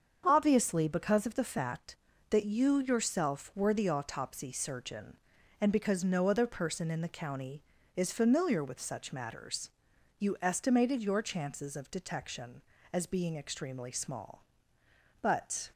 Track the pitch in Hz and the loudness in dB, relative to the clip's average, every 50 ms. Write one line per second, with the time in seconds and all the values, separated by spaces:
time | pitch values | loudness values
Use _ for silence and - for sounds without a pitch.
0 | _ _ _ _ - 359 285 302 302 302 277 240 - - - 165 156 156 147 - | _ _ _ _ 4 6 6 6 8 8 6 6 6 4 2 2 0 2 0 -2
1 | - - 214 214 - 240 - - 240 - - - 131 123 - - _ - - _ | 2 4 2 2 2 0 -2 -2 -4 -2 -2 -4 -2 -4 -6 -8 _ -20 -20 _
2 | _ _ _ _ _ _ - 214 208 208 208 226 262 277 285 277 262 262 254 226 | _ _ _ _ _ _ 2 2 4 2 0 2 4 4 4 2 2 2 0 0
3 | - - - 196 160 143 143 - - - _ 196 202 208 214 214 208 180 151 143 | 0 -2 0 0 0 0 0 -4 -10 -14 _ 0 2 2 4 4 2 2 0 0
4 | 143 - - 143 131 - - - 156 127 123 - - - 135 123 - - - 107 | -2 -4 -6 -6 -6 -6 -8 -12 -12 -8 -6 -6 -6 -6 -6 -8 -8 -10 -10 -10
5 | 101 110 - _ _ _ _ _ _ _ _ _ 208 208 202 214 - 214 196 180 | -12 -14 -20 _ _ _ _ _ _ _ _ _ 2 4 4 4 2 2 0 2
6 | 180 185 185 180 180 196 202 220 240 233 - - 180 156 - - 170 160 165 165 | 2 2 2 4 4 4 4 4 2 0 0 -4 -4 -4 -2 -4 -4 -4 -4 -4
7 | 170 170 - - 170 147 139 135 131 131 139 156 _ _ _ _ _ _ _ - | -4 -6 -8 -8 -8 -8 -6 -8 -8 -10 -12 -16 _ _ _ _ _ _ _ -2
8 | 185 170 - - 226 233 254 320 370 349 233 160 143 123 127 - - - 135 120 | -2 -2 0 2 4 6 6 4 4 2 0 0 -2 -4 -8 -10 -8 -8 -8 -8
9 | - - - 135 120 113 - - - - - - - - _ _ _ _ _ _ | -8 -10 -8 -8 -8 -8 -10 -12 -10 -10 -10 -10 -10 -14 _ _ _ _ _ _
10 | _ _ _ _ 202 202 185 - - 180 175 - - 262 247 240 240 240 277 247 | _ _ _ _ -2 -2 -2 0 0 0 0 2 2 4 4 4 4 4 0 -2
11 | 214 202 196 214 220 - - 175 143 143 139 - 147 143 139 147 135 - - 185 | 0 0 0 0 -2 -2 -6 -4 -6 -6 -6 -8 -10 -8 -8 -10 -10 -8 -10 -10
12 | _ - 180 139 - - - - 123 120 120 139 _ _ _ _ _ - - 180 | _ -6 -8 -6 -6 -8 -12 -10 -12 -12 -14 -18 _ _ _ _ _ -4 -4 -4
13 | 170 - - 185 175 170 160 151 139 - - - 156 135 131 131 123 127 - - | -2 -2 -2 -2 -2 -2 -4 -6 -8 -10 -8 -8 -8 -8 -6 -8 -8 -6 -6 -6
14 | - - 135 110 90 - - - _ _ _ _ _ _ _ _ _ _ _ _ | -6 -6 -8 -8 -10 -12 -18 -20 _ _ _ _ _ _ _ _ _ _ _ _
15 | _ _ _ _ - 214 165 - - _ - - - - _ | _ _ _ _ 2 2 2 2 0 _ -8 -8 -8 -10 _